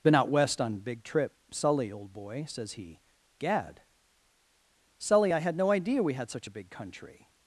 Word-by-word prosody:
'Been 155 -1 +8
out 130 -4 +5
West 145 0 +3
on 110 -6 -2
big 115 +3 -9
trip, - - -1
Sully, 145 -7 +1
old 100 -1 -14
boy,' 105 +9 -9
says 115 -8 -8
he. 85 -7 -15 0.4
'Gad! - - -2 1.2
Sully, 210 -3 +5
I 165 - +3
had 170 0 -2
no 190 +2 +3
idea 225 +6 +2
we 145 -8 0
had 125 -3 -7
such 120 -3 -9
a - - -12
big 100 -3 -14
country. - - -15
130 Hz, 185 wpm, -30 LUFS, 105-160 Hz, 1.2 s, Been